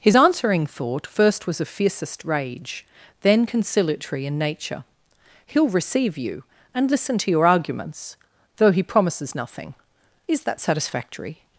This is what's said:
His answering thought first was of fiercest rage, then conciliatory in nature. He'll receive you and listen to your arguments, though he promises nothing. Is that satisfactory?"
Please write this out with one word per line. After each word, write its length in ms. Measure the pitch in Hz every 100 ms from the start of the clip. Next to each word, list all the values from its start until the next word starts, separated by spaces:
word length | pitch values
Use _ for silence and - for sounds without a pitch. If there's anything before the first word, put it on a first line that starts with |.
His 160 | 214
answering 500 | 226 320 359 220 180
thought 400 | 151 - 123 131
first 400 | - - 214 202
was 140 | - 160
of 80 | 156
fiercest 560 | - 202 - 147 -
rage, 640 | - 151 131 127 131 - _ _ - _
then 240 | 196 220
conciliatory 800 | 233 233 202 - 170 147 - 135 139
in 100 | 147
nature. 480 | 151 156 - - - _ _ _ _ _ _
He'll 220 | 294 294
receive 480 | 180 - 262 247 147
you 260 | 117 85 - _ _
and 160 | 247 262
listen 260 | 269 - 226
to 120 | -
your 160 | 160 170
arguments, 680 | 180 151 127 92 - - - _ _ _ _
though 160 | 214
he 100 | 180
promises 500 | 185 214 180 - 139
nothing. 400 | 143 120 - 78 - _ _ _ _ -
Is 140 | 311
that 180 | - -
satisfactory?" 840 | - 151 - 127 - - 92 160 _